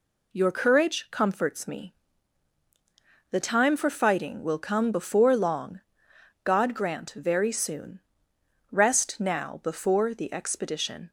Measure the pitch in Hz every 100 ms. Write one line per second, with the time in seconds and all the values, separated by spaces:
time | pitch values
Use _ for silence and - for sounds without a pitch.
0 | _ _ _ 185 185 180 240 262 320 -
1 | - - 208 - 160 - - - 185 _
2 | _ _ _ _ _ _ _ _ _ _
3 | _ _ _ 190 - 233 269 294 302 -
4 | 226 185 - - 160 151 - 208 233 247
5 | - 208 247 254 175 143 131 185 _ _
6 | _ - - _ - 190 247 226 190 160
7 | 170 - 160 175 214 220 - 147 - 190
8 | _ _ _ _ _ _ _ 190 214 262
9 | - - 190 160 139 - 160 160 202 190
10 | 226 226 151 180 - - 147 156 - -
11 | 170